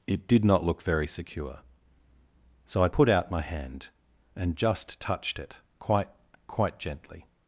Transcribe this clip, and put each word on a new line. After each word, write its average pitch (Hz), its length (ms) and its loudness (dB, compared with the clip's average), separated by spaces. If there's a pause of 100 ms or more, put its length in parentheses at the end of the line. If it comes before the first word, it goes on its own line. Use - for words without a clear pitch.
It 95 200 -2
did 117 160 6
not 98 200 6
look 85 180 0
very 78 260 0
secure. 73 520 -10 (1040)
So - 180 2
I 90 60 4
put 123 220 4
out 92 220 2
my 85 100 -2
hand 71 480 -10 (460)
and 87 220 -2
just - 440 -2
touched - 380 -6
it - 220 -16 (180)
quite, 101 300 0 (380)
quite 98 320 -2
gently. - 500 -12 (180)